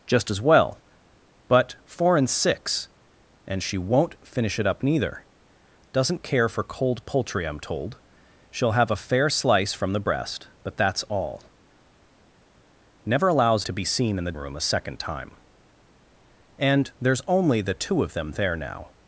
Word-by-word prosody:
"Just 120 -3 +2
as 100 -1 -3
well. - - +6 0.7
But, 125 0 +4
four 175 0 +3
and 130 -4 +3
six! - - +1 0.6
And 95 -1 -4
she 95 +4 -3
won't 125 - +1
finish 115 -4 -2
it 110 - +1
up 95 - -1
neither; 150 +2 0 0.7
doesn't 130 +7 +1
care 125 -5 +2
for - - -4
cold 125 -3 -3
poultry, 130 -10 -2
I'm 75 -1 -7
told; - - -8 0.5
she'll 120 - 0
have 120 -1 +3
a - - +2
fair 130 +8 +1
slice 100 -8 +3
from 100 -1 -3
the 105 - 0
breast, 100 - -4 0.2
but - - -9
that's - - +1
all; - - -5 1.6
never 135 - +3
allows 115 - +4
to - - -5
be 100 - -4
seen 110 -1 +1
in 90 - -5
the 90 - -4
room 70 -2 -10
a - - -10
second 80 - -1
time. - - -8 1.2
And 140 -1 +2
there's 130 0 +2
only 170 - +3
the 95 -1 -3
two - - 0
of - - -7
them 80 -3 -5
there 90 +2 -1
now. 70 -3 -10
115 Hz, 165 wpm, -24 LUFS, 95-135 Hz, 1.6 s, well